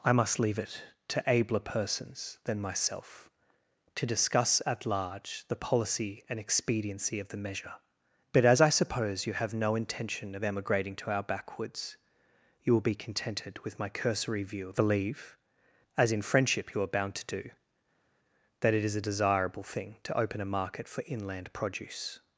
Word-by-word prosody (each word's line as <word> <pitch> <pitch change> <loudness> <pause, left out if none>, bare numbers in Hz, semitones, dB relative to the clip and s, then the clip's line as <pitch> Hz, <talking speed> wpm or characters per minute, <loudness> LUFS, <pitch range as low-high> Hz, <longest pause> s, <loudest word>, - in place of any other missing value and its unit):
I 125 - +6
must 120 -1 +4
leave 110 -2 +2
it 110 - -5 0.3
to - - +1
abler 120 -1 +4
persons - - -4
than 105 - -2
myself 95 -2 -2 0.6
to - - -2
discuss - - +5
at - - -2
large 95 0 -4
the - - -2
policy 115 -3 0
and 120 -3 -4
expediency 105 -1 0
of 100 - -8
the 105 - -9
measure; 100 -1 -7 0.6
but 130 - +8
as 125 +4 +9
I 155 - +10
suppose 105 -9 +2
you 110 - -1
have 115 +2 -2
no 110 -1 +1
intention 110 -2 -4
of 100 +2 -8
emigrating 100 -1 0
to 105 - -6
our 100 -1 +1
backwoods, 100 - -6 0.7
you 120 - +5
will 115 - +6
be 110 -2 +1
contented 105 - -5
with - - -9
my - - -4
cursory 110 -3 -1
view 100 -1 -7
of 95 - -11
believe, 105 -1 0 0.6
as 120 -2 +6
in 110 -2 +1
friendship 130 +4 +3
you 100 - +1
are - - -5
bound 100 -1 0
to - - -5
do, - - -12 1.1
that 110 -1 +5
it 110 -1 +2
is 105 -1 0
a 105 - -1
desirable 100 -2 +1
thing 105 +1 -8
to - - -5
open 110 -2 -1
a 100 0 -5
market 95 -2 -3
for - - -6
inland 95 -3 -7
produce. - - -5
105 Hz, 170 wpm, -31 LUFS, 100-115 Hz, 1.1 s, I